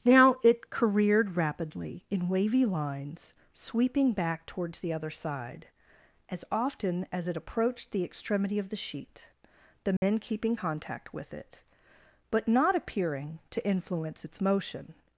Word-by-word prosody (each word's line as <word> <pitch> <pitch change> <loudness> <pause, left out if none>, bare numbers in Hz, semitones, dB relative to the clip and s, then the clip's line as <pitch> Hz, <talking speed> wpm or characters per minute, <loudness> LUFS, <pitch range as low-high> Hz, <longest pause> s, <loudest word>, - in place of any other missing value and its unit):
Now 260 +1 +10
it 235 0 +5
careered 210 -3 +3
rapidly 155 - -3
in 180 -3 -1
wavy 215 +8 +3
lines, 145 - -4 0.2
sweeping 255 +2 +2
back 165 -4 -2
towards 170 -2 -5
the 175 - -3
other 155 -1 -4
side, 140 -6 -7 0.6
as 180 -2 -6
often 210 -6 -1
as 180 -1 -4
it 175 -2 -2
approached 235 +8 -2
the 195 -3 0
extremity 200 +3 -2
of 200 -2 -3
the 215 - -5
sheet, - - -7 0.5
the 195 - +1
men 190 +3 +2
keeping 225 +1 -2
contact 160 -8 -5
with - - -10
it, - - -15 0.7
but 225 0 +1
not 290 +11 +5
appearing 160 - -4
to - - -4
influence 175 -5 -2
its 160 - -12
motion. 195 -4 -1
190 Hz, 140 wpm, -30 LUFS, 165-225 Hz, 0.7 s, Now